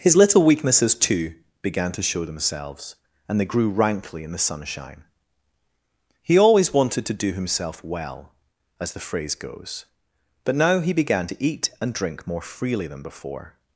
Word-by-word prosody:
His 180 -3 +6
little 200 +1 +8
weaknesses, 135 -7 +5
too, 80 -7 +1 0.3
began 90 0 -3
to 95 - -8
show 90 -3 -1
themselves 75 -3 -5 0.3
and 105 - -2
they 100 - +2
grew 115 +3 0
rankly 100 -5 -2
in 80 - -12
the 90 - +1
sunshine. 75 +1 -10 1.2
He 170 +2 +4
always 210 -2 +6
wanted 135 -3 +1
to 110 -3 -5
do 100 -3 -2
himself 90 -3 -4
well, 80 -6 -10 0.5
as - - -6
the - - -10
phrase 75 - -4
goes, - - -12 0.6
but 130 - 0
now 170 +5 +3
he 175 -1 0
began 95 - -1
to 85 - -10
eat 150 +1 -1
and 120 0 -4
drink - - -6
more 85 -1 -6
freely 115 -2 -5
than 70 -2 -14
before. 70 0 -13
105 Hz, 165 wpm, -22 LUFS, -, 1.2 s, little